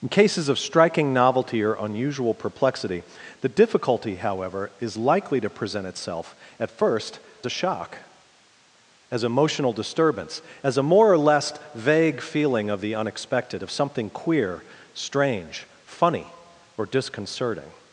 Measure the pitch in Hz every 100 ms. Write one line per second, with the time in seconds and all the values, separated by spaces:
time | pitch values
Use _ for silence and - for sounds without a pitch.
0 | 131 - 208 - 143 123 - 165 170 165
1 | 143 131 127 127 123 113 107 101 107 107
2 | 135 139 117 107 104 - 135 - 98 87
3 | - - - - 135 - 226 - - 113
4 | 113 90 110 98 92 98 101 - 117 107
5 | 120 180 196 135 104 - 107 101 92 -
6 | - 85 - - - - 113 - 208 110
7 | - - - - 123 - 180 120 82 -
8 | - _ _ _ _ _ _ _ _ _
9 | _ 123 117 123 151 - 131 107 107 -
10 | 160 117 78 - - - 139 127 139 190
11 | 220 170 147 147 - - - 117 117 156
12 | 160 131 - 156 147 117 104 101 107 110
13 | 107 - - 123 - 95 92 - 143 135
14 | 104 - - 160 98 85 - - - -
15 | - 139 139 107 80 - - - - -
16 | 170 120 - - - - _ - 101 131
17 | - - 98 - 123 90 71 - _